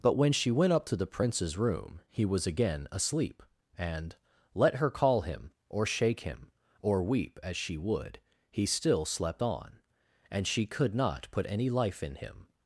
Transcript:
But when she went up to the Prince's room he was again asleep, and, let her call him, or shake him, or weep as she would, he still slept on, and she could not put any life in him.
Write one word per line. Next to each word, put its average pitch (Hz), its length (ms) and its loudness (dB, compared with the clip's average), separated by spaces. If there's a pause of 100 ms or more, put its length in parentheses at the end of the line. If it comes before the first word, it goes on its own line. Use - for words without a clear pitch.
But 123 160 4
when 143 140 6
she 131 200 2
went 170 220 4
up - 140 2
to - 100 -2
the 92 120 0
Prince's 90 500 0
room 92 520 -2
he 110 160 0
was 95 220 2
again 82 440 0
asleep, - 520 -2 (340)
and, 82 380 -4 (380)
let 107 220 4
her 143 140 0
call 127 320 2
him, 78 300 -8 (180)
or 107 160 0
shake 113 360 0
him, 62 300 -10 (300)
or 98 220 2
weep 101 400 -2
as 90 140 -6
she 85 200 -4
would, 85 420 -4 (320)
he 104 140 2
still 156 400 2
slept - 380 -2
on, - 400 -4 (500)
and 98 160 0
she 110 200 0
could 110 280 0
not 110 360 -2
put - 180 -2
any 113 200 0
life 120 340 0
in 71 140 -6
him. - 320 -14 (160)